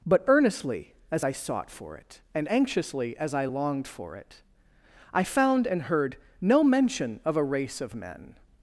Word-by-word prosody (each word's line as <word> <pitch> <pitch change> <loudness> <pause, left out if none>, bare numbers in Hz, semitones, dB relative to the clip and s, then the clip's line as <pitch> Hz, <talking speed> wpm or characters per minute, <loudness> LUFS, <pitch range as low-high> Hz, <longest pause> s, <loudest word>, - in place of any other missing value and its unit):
But 185 - +4
earnestly 265 -6 +3 0.2
as 160 -1 -1
I 135 - +1
sought 135 - -6
for - - -14
it, - - -22
and 155 -1 -2
anxiously 185 - 0
as 155 -1 -4
I 140 -1 -1
longed 135 +1 -3
for - - -13
it, - - -19 0.7
I 185 - +3
found 265 +4 +3
and 180 - -2
heard 145 -5 -1 0.2
no 250 +11 +5
mention 260 - +2
of 160 0 -1
a 155 - +3
race 135 -1 -3
of 105 - -8
men. 90 -6 -14
155 Hz, 175 wpm, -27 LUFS, -, 0.7 s, no